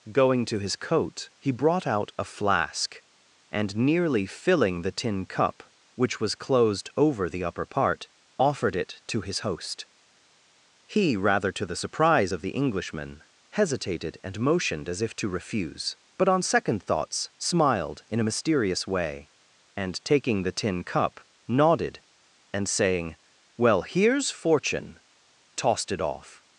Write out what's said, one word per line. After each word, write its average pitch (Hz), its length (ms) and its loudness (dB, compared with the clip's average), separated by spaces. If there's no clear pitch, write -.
Going 131 340 4
to 113 120 -4
his 98 180 -4
coat, - 640 -2
he - 140 -2
brought 151 340 0
out 104 320 0
a 101 60 -4
flask, - 800 -2
and 101 240 -2
nearly 139 500 2
filling 101 560 2
the 92 100 -2
tin 98 360 -4
cup - 360 -2
which 123 240 0
was 104 140 -2
closed 113 640 2
over 123 320 2
the 90 140 -6
upper 87 240 -4
part, 101 420 -2
offered 131 360 2
it - 300 -6
to 113 160 -4
his 92 200 -6
host. - 480 -6
He, 165 300 2
rather 98 340 2
to - 140 -6
the 85 100 -8
surprise 139 580 2
of 87 100 -4
the - 100 -4
Englishman, 82 720 -4
hesitated 104 720 -2
and 95 160 -8
motioned 117 500 0
as 90 120 -4
if 110 140 -2
to - 140 -4
refuse, 87 680 -6
but 185 100 4
on 185 140 2
second 139 400 0
thoughts - 560 -2
smiled 110 680 0
in 117 100 0
a 110 100 2
mysterious 110 580 0
way, 80 460 -4
and 92 260 -6
taking 123 400 2
the 90 80 0
tin 90 320 -2
cup, - 380 -2
nodded, 127 540 2
and 101 160 -2
saying 90 480 0
"Well, 110 260 6
here's 240 480 2
fortune!" 120 680 -2
tossed - 380 0
it 85 80 -4
off. 71 420 -6